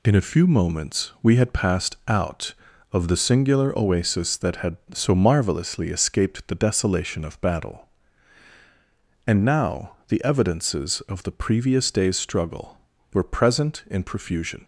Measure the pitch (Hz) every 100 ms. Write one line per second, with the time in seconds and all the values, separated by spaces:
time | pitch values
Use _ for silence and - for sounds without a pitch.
0 | - 101 - 156 180 131 87 80 73 -
1 | - _ 113 120 123 - 95 92 - -
2 | - 107 80 - - - - _ _ 98
3 | 85 87 - 123 135 139 135 - 104 87
4 | 87 92 85 - 90 - 87 82 _ -
5 | - 92 101 143 104 80 85 - 82 -
6 | - - 98 - - 87 107 - 107 90
7 | - - 78 - 92 85 52 50 - _
8 | _ _ _ _ - - _ _ _ _
9 | _ _ - 104 113 151 104 65 - -
10 | _ 107 135 143 95 82 - 76 69 -
11 | - 98 - - - 113 131 131 - -
12 | 95 92 - 104 85 - - - _ _
13 | _ 98 - - 120 127 151 - - 98
14 | - 104 - 85 82 -